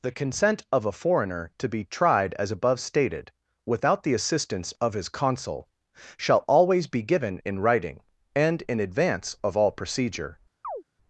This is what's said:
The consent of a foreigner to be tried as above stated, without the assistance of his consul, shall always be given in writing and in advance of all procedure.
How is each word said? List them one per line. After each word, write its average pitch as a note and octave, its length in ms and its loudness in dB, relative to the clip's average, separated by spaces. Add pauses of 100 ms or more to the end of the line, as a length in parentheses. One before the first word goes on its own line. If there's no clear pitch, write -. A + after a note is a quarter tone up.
The B2+ 160 -6
consent G3+ 520 0
of A2+ 160 2
a G2+ 40 0
foreigner G2 680 -2
to B2+ 100 -4
be G#2+ 160 -4
tried A2 540 2
as G2+ 100 -2
above B2 300 0
stated, F#2+ 520 -2 (360)
without C3+ 340 0
the C#3 140 2
assistance G#2+ 560 -2 (100)
of A2+ 140 0
his G2 140 -6
consul, B2+ 580 -4 (500)
shall - 300 4
always F3+ 400 4
be A#2 160 -2
given G#2+ 400 -2
in G2 160 -4
writing F#2+ 400 0 (340)
and D#3+ 360 2
in A#2 100 -2
advance G#2 640 -2
of G2 140 0
all G#2 140 4
procedure. - 680 -6 (720)